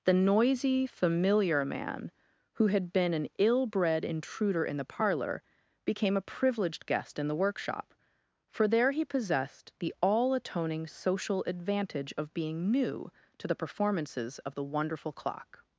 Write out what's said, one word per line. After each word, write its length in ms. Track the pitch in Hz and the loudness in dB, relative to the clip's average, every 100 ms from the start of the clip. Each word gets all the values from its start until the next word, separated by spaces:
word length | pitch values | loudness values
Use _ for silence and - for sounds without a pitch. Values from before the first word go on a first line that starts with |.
The 100 | - | 4
noisy, 720 | 185 190 202 247 262 269 262 262 | 4 6 4 4 2 0 0 -2
familiar 760 | - 170 170 190 208 185 147 | 0 0 2 2 2 2 0
man, 460 | 139 - - - 170 _ _ _ _ | 0 -4 -6 -6 -10 _ _ _ _
who 140 | - 214 | 0 2
had 240 | 196 175 | 2 0
been 220 | 185 180 | 0 2
an 140 | 160 151 - | 0 -2 2
ill 300 | 208 247 254 | 2 4 2
bred 360 | 196 170 160 | 0 2 2
intruder 640 | - 160 - - 208 175 | -2 -4 -6 -2 0 0
in 120 | - 143 | 0 -2
the 80 | |
parlor, 580 | 135 - 214 156 90 - _ _ _ _ | -6 0 0 2 -2 -4 _ _ _ _
became 320 | - 208 208 196 | -4 0 2 0
a 40 | |
privileged 680 | - - 262 233 175 - - | -2 0 0 2 -2 -4 -2
guest 320 | 120 - - | -2 -2 -4
in 80 | 147 | -2
the 80 | |
workshop, 580 | 151 196 - - - - _ _ _ _ _ _ | 0 0 -2 -6 -6 -10 _ _ _ _ _ _
for 180 | - 214 | 0 2
there 260 | 226 254 | 4 2
he 120 | 285 | 0
possessed 720 | 311 269 202 143 139 - - _ | -2 -2 0 0 0 -10 -20 _
the 160 | 170 - | -6 0
all 300 | 190 220 254 | 2 4 2
atoning 540 | 262 - 175 165 160 160 | 0 -2 -2 -2 -2 -6
social 580 | - 190 190 - 190 - | -2 -2 0 -2 -2 -2
advantage 680 | 180 175 202 196 143 143 - | -4 -2 -2 -2 -4 -6 -6
of 160 | 151 | -6
being 400 | - 156 160 185 | -4 -4 -2 0
new 400 | 262 208 - - _ _ _ | 2 0 -2 -10 _ _ _
to 120 | - | -4
the 80 | 165 | -4
performances 840 | 160 - 208 190 156 - 117 - | -4 -2 0 0 -4 -6 -6 -6
of 140 | - | -10
the 100 | - | -8
wonderful 480 | 143 147 151 156 156 | -4 -2 -2 -4 -8
clock. 540 | - - - - - _ | -6 -8 -8 -16 -20 _